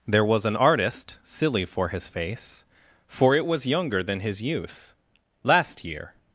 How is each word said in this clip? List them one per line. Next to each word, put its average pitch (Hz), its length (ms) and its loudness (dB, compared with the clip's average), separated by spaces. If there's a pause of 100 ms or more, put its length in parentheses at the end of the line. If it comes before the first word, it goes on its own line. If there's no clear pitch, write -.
There 107 180 4
was 107 200 2
an 107 100 0
artist 127 680 2
silly 123 420 -2
for 90 240 -2
his 90 180 -6
face, - 580 -8 (420)
For 131 280 4
it 160 120 2
was 156 200 -2
younger 127 360 0
than 95 180 -4
his 101 220 -6
youth, 120 520 -8 (480)
last 160 420 2
year. 82 320 -10 (180)